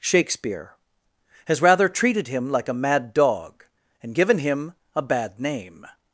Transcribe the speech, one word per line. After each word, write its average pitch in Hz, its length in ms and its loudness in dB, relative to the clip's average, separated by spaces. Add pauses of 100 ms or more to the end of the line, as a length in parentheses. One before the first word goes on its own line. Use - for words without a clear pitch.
Shakespeare 104 680 -2 (720)
has 151 160 0
rather 180 260 6
treated 208 400 0
him 127 220 -6
like 131 180 -2
a 131 60 -4
mad 139 400 -2
dog, 104 520 0 (360)
and 117 140 -12
given 185 240 2
him 143 340 -4 (240)
a 156 60 -2
bad 117 360 -4
name. 107 480 -8 (280)